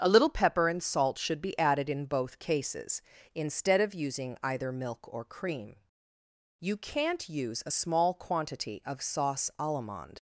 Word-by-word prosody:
A 180 - +6
little 225 +11 +9
pepper 170 -1 +4
and 170 +1 0
salt 135 -5 +2
should 160 -2 -1
be 190 - -4
added 140 -3 +4
in 145 -1 -3
both 130 -2 -2
cases. 150 -5 -2 0.3
Instead 160 +5 +3
of 210 -1 +2
using 135 -6 -4
either 130 -1 -2
milk 125 -2 -7
or 115 - -8
cream, 125 - -7 0.8
you 200 +5 -1
can't 295 - -2
use 125 -7 -3
a - - -3
small 170 +3 +3
quantity 150 - -4
of 140 0 -6
sauce 140 -2 0
Allemande. 130 -10 -5
150 Hz, 155 wpm, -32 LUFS, 130-175 Hz, 0.8 s, little